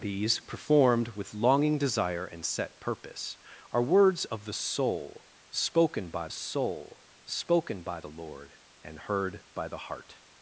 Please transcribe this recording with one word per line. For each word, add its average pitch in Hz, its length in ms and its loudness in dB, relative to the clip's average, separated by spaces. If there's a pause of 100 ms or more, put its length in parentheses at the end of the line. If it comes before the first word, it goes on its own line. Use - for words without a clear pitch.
These, 101 380 0
performed 123 680 4
with 101 260 -8
longing 139 420 4
desire 92 480 0
and 85 180 -12
set - 380 -6
purpose, - 560 -6 (340)
are 120 120 2
words 185 420 6
of 107 200 -6
the 107 80 -6
soul 90 760 -4 (220)
spoken 156 580 0
by 82 220 -4
soul - 720 -6 (220)
spoken - 560 0
by 85 180 -6
the 78 120 -10
Lord 76 440 -12 (300)
and 80 160 -12
heard 95 400 -2 (140)
by 82 140 -4
the 87 100 -8
heart. - 400 -12 (240)